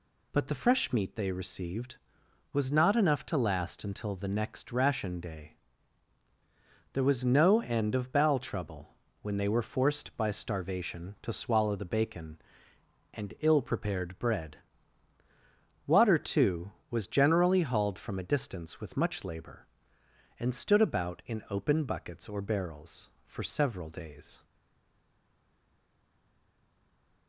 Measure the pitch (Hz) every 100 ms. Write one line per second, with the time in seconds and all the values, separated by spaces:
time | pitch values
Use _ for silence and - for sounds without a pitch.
0 | _ _ _ 143 127 139 240 254 - 117
1 | 95 - 98 92 90 - 87 98 123 -
2 | _ _ _ _ _ 143 131 147 175 226
3 | 185 147 - 156 110 92 87 - 101 98
4 | 107 95 98 104 107 - - 120 135 135
5 | 95 87 82 80 73 _ _ _ _ _
6 | _ _ _ _ _ _ _ _ _ 143
7 | 135 123 123 135 170 220 233 117 107 127
8 | 127 139 151 135 - 98 87 76 - _
9 | _ _ 104 101 101 113 107 - 135 143
10 | - - 110 104 - 98 90 92 87 85
11 | 87 101 - 107 - 110 107 101 92 110
12 | 113 87 80 78 - - - _ _ _
13 | _ - 101 - 156 156 127 113 104 95
14 | 90 90 120 101 78 - _ _ _ _
15 | _ _ _ _ _ _ _ _ - 165
16 | 226 165 - - 110 85 95 - _ 117
17 | 104 - 147 170 180 185 143 120 104 95
18 | - 95 90 143 - 90 82 - 104 -
19 | 170 - 95 82 - - _ _ _ _
20 | _ _ _ _ 120 127 - 208 196 101
21 | 87 87 - 110 - 98 - 156 139 85
22 | - 85 - 104 98 104 90 76 78 -
23 | - _ _ - 101 - 139 98 80 87
24 | 80 73 - - _ _ _ _ _ _
25 | _ _ _ _ _ _ _ _ _ _
26 | _ _ _ _ _ _ _ _ _ _
27 | _ _